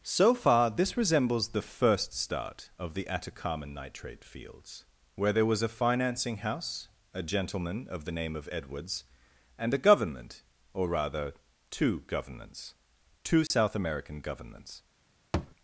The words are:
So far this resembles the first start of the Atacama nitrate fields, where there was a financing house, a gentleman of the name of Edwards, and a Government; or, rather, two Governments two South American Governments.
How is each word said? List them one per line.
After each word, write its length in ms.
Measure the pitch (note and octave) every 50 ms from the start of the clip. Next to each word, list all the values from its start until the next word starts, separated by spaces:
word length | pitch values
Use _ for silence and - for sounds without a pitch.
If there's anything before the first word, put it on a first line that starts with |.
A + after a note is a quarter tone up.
| _
So 300 | - - - F#3 A3+ B3
far 380 | B3 - C#3+ A#2+ A#2 A#2+ A#2
this 260 | A2 C#3 F#3 G3 -
resembles 520 | A#3+ A#3 E3 E3 D3 B2+ A#2 B2 A#2 G#2+ -
the 120 | - G#2+
first 500 | - - - - B2+ A#2 G#2 - - -
start 600 | - - - - F2+ C2+ A1+ - - - - - _ -
of 160 | F2+ E2+ D#2
the 120 | G2 F#2+
Atacama 600 | - F#2 F2 - G2+ - - - F2 D#2+ D#2 D2
nitrate 560 | C#2+ C#2+ C#2+ C2+ - - - - B1+ A#1+ - -
fields, 600 | - - C2+ A1 - - - - - - - - _ _ _ _ _ _
where 200 | - G2 G#2 G2+
there 120 | A2 A2
was 160 | A2 A2+ G2+
a 60 | A2+
financing 720 | A2 - - A#2+ A#2+ B2 B2+ B2+ B2+ A#2+ B2 - B2 A2+
house, 500 | G2 - G#2+ A#2+ D#3+ - - - - - - _ _ _ _ -
a 80 | F#2
gentleman 680 | F2 D#2 G2 G2 F#2 - - F#2+ F2 E2+ F#2 A#2 C3
of 180 | - F#2 E2+ D2+
the 60 | F2
name 240 | E2 E2 E2 D#2+ D#2+
of 140 | D#2 D2 D2+
Edwards, 540 | - E2 D2 C2+ C#2 C#2+ D#2+ F#2+ - - - _ - _ _ _ _ _ _ _ _ -
and 160 | A#2 A#2 B2+
a 40 | C3+
Government; 680 | - G3+ G#3 C#3 A2 E2+ C#2 B1 A#1 G#1+ - - _ _ _ _ _ _
or, 160 | _ G2 F#2 F2
rather, 460 | E2 D#2 D2+ D2 C#2+ D2+ D2 C#2+ - - _ _ _ _ _ _
two 340 | - - D3+ B2+ F#2+ D2 C2+
Governments 680 | - - D2+ C2+ - C2 A1+ A1 G#1 - - - - - _ _ _ _ _ _ _ _ _ _
two 180 | - E3+ D#3+
South 320 | D#3 - - B2 A2 G2+ -
American 460 | G#2 F#2 E2 D2+ C#2+ - - D2+ D2
Governments. 600 | - D#2 C#2+ - B1 A1+ G#1 G1+ - - - - _ _ _ _ _ _ _ _ _ _ - - - - - _